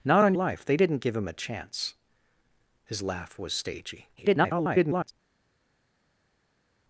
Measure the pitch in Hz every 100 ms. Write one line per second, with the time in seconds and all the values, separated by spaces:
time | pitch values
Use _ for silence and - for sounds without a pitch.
0 | 131 180 208 185 180 92 - 143 185 143
1 | 123 110 92 80 - 104 78 - - -
2 | _ _ _ _ _ _ _ _ _ 107
3 | 98 90 82 - 85 - - - - -
4 | _ - 202 185 170 175 165 156 156 175
5 | - _ _ _ _ _ _ _ _ _
6 | _ _ _ _ _ _ _ _